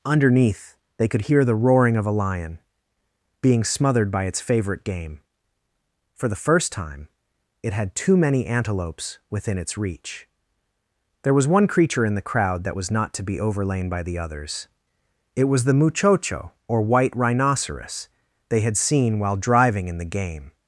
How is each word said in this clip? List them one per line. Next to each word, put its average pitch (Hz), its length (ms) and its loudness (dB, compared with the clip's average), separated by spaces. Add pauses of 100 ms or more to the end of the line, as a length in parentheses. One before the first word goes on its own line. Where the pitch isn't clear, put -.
Underneath, 131 720 2 (200)
they 113 100 0
could 107 160 -2
hear 143 220 4
the 120 80 2
roaring 123 420 4
of 104 120 0
a 104 100 0
lion, 90 400 -4 (840)
being 120 240 2
smothered 120 460 2
by 98 140 -2
its 92 180 -4
favourite 98 420 -2
game. 82 360 -8 (960)
For - 120 -4
the 104 140 -4
first 165 300 0
time, 76 360 -12 (540)
it 113 120 -4
had 101 200 -4
too 190 240 2
many 139 300 2
antelopes 104 720 -6 (100)
within 101 300 -4
its - 180 -8
reach. 95 500 -8 (960)
There 139 140 0
was 139 120 4
one 196 200 4
creature 165 360 2
in 104 120 0
the 98 60 -4
crowd 92 420 -2
that 92 140 -4
was 92 180 -4
not 110 220 -2
to 101 100 -8
be 92 160 -4
overlain 98 480 -2
by 87 160 -4
the 85 140 -6
others. 76 500 -10 (680)
It 127 100 2
was 135 200 2
the 135 100 4
muchocho, 160 760 2 (160)
or 113 120 0
white 123 360 2
rhinoceros, 123 920 -2 (420)
they 113 100 2
had 107 160 0
seen 120 420 2
while 101 180 -2
driving 113 520 2
in 85 100 -6
the 85 160 -8
game. 80 380 -8 (160)